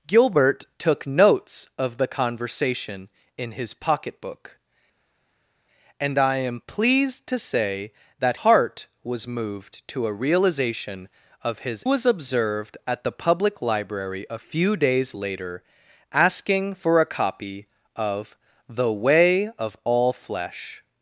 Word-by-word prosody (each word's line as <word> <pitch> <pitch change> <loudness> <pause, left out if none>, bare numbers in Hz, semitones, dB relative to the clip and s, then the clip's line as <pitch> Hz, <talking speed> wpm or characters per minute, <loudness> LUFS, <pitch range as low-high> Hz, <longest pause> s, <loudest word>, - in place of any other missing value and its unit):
Gilbert 210 - +5
took 155 -4 0
notes 185 +10 +4
of 130 -3 -3
the 130 0 +1
conversation 120 -5 -2 0.3
in 120 -2 -7
his 115 -2 -4
pocketbook, - - -5 1.4
and 140 -1 -1
I 135 0 +3
am 125 -2 -4
pleased 260 +4 +2
to 255 - 0
say 100 - 0 0.3
that - - 0
heart - - +4
was 120 -1 -4
moved 105 -5 -8
to 125 -5 -3
a 105 - -4
realization 130 - 0 0.3
of 115 -2 -4
his 120 -4 -4
was 260 -1 +1
observed 120 - 0
at 125 0 -4
the - - -2
Public 200 +5 0
Library 100 -4 -4
a 115 - -7
few 185 - -1
days 130 -3 +2
later 95 -3 -7 0.5
asking 195 +2 +4
for 165 -3 +3
a 160 - +3
copy 100 +1 -5 0.3
of 105 -1 -5 0.3
The 120 -1 -1
Way 170 - +4
of 110 -2 -6
All 120 +1 +3
Flesh. - - -9
125 Hz, 125 wpm, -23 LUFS, 105-170 Hz, 1.4 s, Gilbert